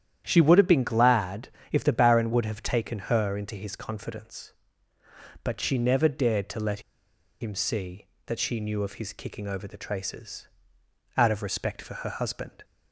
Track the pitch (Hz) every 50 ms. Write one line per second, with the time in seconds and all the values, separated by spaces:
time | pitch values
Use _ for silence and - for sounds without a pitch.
0 | _ _ _ _ _ - - 175 151 143 170 180 190 - 175 135 120 - 120 113
1 | 120 127 123 107 95 90 98 107 123 - - - - - - 147 - 156 120 -
2 | 123 120 117 117 113 113 113 120 110 107 107 - - - - 120 110 - 120 104
3 | - - 123 110 107 101 101 104 101 - - 95 107 98 - - - - 110 104
4 | - 117 104 107 - - - - - - _ _ _ _ _ _ _ _ _ _
5 | _ _ - - - - - - _ - 117 - - - 139 123 120 123 127 135
6 | 156 156 131 - 135 117 110 104 101 - - 113 107 107 104 - - _ _ _
7 | _ _ _ _ _ _ _ _ 120 107 101 - - - 127 104 92 90 90 101
8 | - _ _ _ _ - 117 - - - 123 110 107 107 107 104 101 98 - -
9 | 110 - - - - 107 - - 101 101 98 92 98 90 - - - - 107 95
10 | 95 - - - 113 - - - - _ _ _ _ _ _ _ _ _ _ _
11 | _ _ _ - 120 110 107 101 104 95 - - - 107 - - - - 98 -
12 | - - - - 123 113 - - - - _ - - _ _ _ _ _